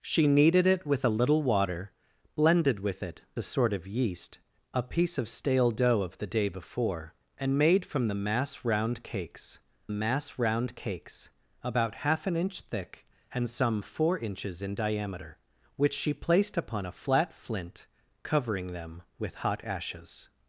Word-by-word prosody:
She 160 -3 +3
kneaded 155 +6 +7
it 185 -2 +4
with 140 -2 +1
a - - +6
little 125 +8 +3
water, 100 -6 +1 0.4
blended 155 -6 +5
with 100 -1 -3
it, 85 -3 -8
a - - -2
sort 120 -5 +2
of 95 -2 -5
yeast, 100 -4 -3 0.3
a 125 - +1
piece 170 +6 0
of 120 -5 -1
stale 125 +1 +3
dough 120 -1 +3
of 90 -3 -5
the 105 - -4
day 105 0 +1
before, 90 -3 -4 0.2
and 135 +1 +1
made 175 +6 +6
from 130 -9 -1
the 100 - -1
mass 115 +9 -1
round 115 +1 0
cakes 95 -10 -7 0.3
mass 120 +9 -2
round 120 +1 0
cakes, 95 -10 -8 0.3
about 115 -3 0
half 155 +4 0
an 180 - +1
inch 185 +3 -1
thick 100 -6 -8 0.3
and 120 -1 -1
some 115 -3 +1
four 165 - 0
inches 100 - -5
in 100 0 -4
diameter, 100 -6 -3 0.4
which 145 0 +3
she 145 +1 +1
placed 185 +7 +2
upon 105 - -2
a 90 - -8
flat 140 - +1
flint, 95 -7 -8 0.4
covering 110 -11 0
them 85 -1 -9 0.2
with - - -5
hot - - -2
ashes. - - -6
120 Hz, 165 wpm, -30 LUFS, 100-145 Hz, 0.4 s, kneaded